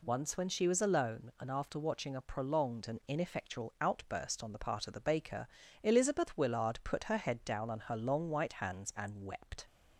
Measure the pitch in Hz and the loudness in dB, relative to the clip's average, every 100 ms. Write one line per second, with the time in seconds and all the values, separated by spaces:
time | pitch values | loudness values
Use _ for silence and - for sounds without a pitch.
0 | - 127 156 - 185 - 175 180 208 165 | 0 0 0 -2 -2 2 4 4 6 6
1 | 117 113 113 - 131 135 143 151 156 - | 4 -2 -10 -10 -2 -2 -2 -2 -2 -2
2 | 143 131 - - 135 156 135 117 110 113 | -4 -6 -4 -2 2 2 2 0 -6 -8
3 | - 143 175 - - - - _ 165 - | -4 -2 -2 -4 -6 -6 -6 _ 0 0
4 | - 98 - - 110 104 - 104 110 107 | -4 -4 -4 -6 -6 -6 -4 -2 -4 -2
5 | 147 156 - 104 117 - - - 214 233 | 2 2 0 -8 -8 -14 -20 -4 6 6
6 | 262 294 339 - 131 117 113 117 - 143 | 6 2 -2 2 2 4 0 0 -2 -2
7 | - 220 - 120 - 107 113 110 - 113 | 0 0 0 -2 -2 -2 -2 -6 -4 -2
8 | 120 143 170 151 156 - 98 90 101 - | 2 0 2 0 -2 -2 -4 -4 -8 -6
9 | 101 104 98 - - - - _ - | -8 -8 -8 -10 -10 -14 -14 _ -20